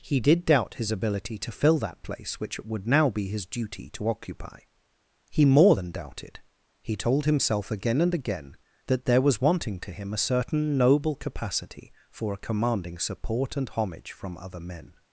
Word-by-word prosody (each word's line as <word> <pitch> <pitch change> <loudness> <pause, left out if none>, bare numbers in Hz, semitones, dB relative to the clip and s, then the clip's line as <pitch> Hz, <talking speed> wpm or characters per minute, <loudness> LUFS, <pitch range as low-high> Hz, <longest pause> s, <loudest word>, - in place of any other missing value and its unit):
He 140 -4 0
did 160 +8 +4
doubt 145 -8 +3
his 115 -4 -3
ability 105 +1 -3
to 115 - -6
fill 155 +8 +4
that - - -6
place - - -7
which - - -5
it - - -12
would 110 -2 -6
now 145 +3 +5
be 105 -3 -4
his 105 -1 -4
duty 105 0 -7
to 110 - -6
occupy. 115 -2 -6 0.7
He 150 - +4
more 145 +8 +8
than 90 -2 -2
doubted. 85 -6 -11 0.4
He 110 - -4
told 130 +9 +1
himself 115 -9 +1
again 115 +6 0
and 175 +1 +2
again 95 - -5 0.3
that 130 -1 0
there 125 +1 +5
was 130 -4 +3
wanting 135 - +1
to 95 - -9
him 100 +2 -8
a - - -4
certain 140 +5 +1
noble 145 +4 +4
capacity - - -6 0.2
for 105 -3 -5
a 100 - -7
commanding 105 -6 -2
support 125 +10 -3
and 135 -3 -2
homage 105 -7 -5
from 90 -3 -10
other 90 0 -12
men. 85 -3 -12
115 Hz, 185 wpm, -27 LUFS, 100-140 Hz, 0.7 s, more